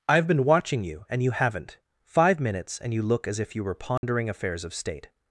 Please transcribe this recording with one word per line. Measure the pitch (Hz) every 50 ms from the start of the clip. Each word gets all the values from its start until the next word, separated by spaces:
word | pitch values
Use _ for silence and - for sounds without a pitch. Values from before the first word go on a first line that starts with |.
| _ -
I | 147
have | 165 165
been | 165 170 143 127
watching | 139 156 175 - - 147 120 98
you, | 85 76 78 - _
and | 120 123
you | 123 127
haven't | 120 - 139 120 107 90 - - - _ _ _ _ _ _
five | _ - 165 165 185 196 151
minutes | 135 113 101 92 85 - - -
and | - 120
you | 117 113 107
look | 107 117 117 -
as | - 104 107
if | 107 - -
you | 110 101
were | 95 90
pondering | _ - - 127 127 - 120 120 120 113 110
affairs | 98 - - 95 85 82 82
of | 82 -
state." | - - - 82 71 - - _ _ _ _